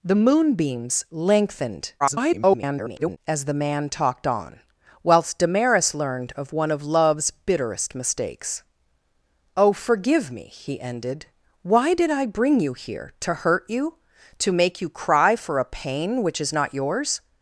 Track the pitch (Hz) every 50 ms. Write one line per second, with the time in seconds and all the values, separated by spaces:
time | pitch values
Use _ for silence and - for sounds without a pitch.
0 | - 175 190 208 214 247 285 320 320 302 247 165 160 139 127 120 117 123 - -
1 | - _ 165 160 165 190 208 208 208 202 - - 135 117 98 71 - - _ _
2 | 143 139 139 220 254 320 - - - 190 190 113 104 139 143 139 - - - -
3 | - - - - _ - 160 147 139 147 143 147 147 147 147 147 147 139 - -
4 | 156 127 127 _ - 143 120 107 90 - - - _ _ _ _ _ _ _ _
5 | _ 170 170 170 165 - - - 175 165 180 202 240 254 233 185 165 - - 147
6 | 151 135 127 127 123 123 - - 143 135 156 156 156 156 156 143 147 147 156 165
7 | 160 156 151 151 151 - _ _ _ - 185 156 127 110 98 - - - - 127
8 | 123 - - - 117 80 62 _ - - - - _ _ _ _ _ _ _ _
9 | _ _ _ _ _ _ _ _ _ _ _ 185 202 202 196 - - - 233 202
10 | 180 247 311 269 190 131 123 104 - - - - - - 139 - - 123 123 120
11 | 113 123 139 156 - _ _ _ _ _ _ _ _ 175 214 233 254 320 370 339
12 | 339 311 302 277 269 220 185 208 240 285 302 247 160 139 123 - - - 104 -
13 | - - _ _ - 185 165 - - 170 170 185 _ - 220 247 285 330 - _
14 | _ _ _ _ - - _ _ - 202 180 175 175 180 - - 180 156 _ -
15 | - - 160 147 156 196 226 233 - - 151 135 123 _ - - - 147 131 143
16 | 165 190 247 262 214 165 - - 151 139 156 151 139 - - 139 135 143 175 247
17 | 294 - - - _ _ _ _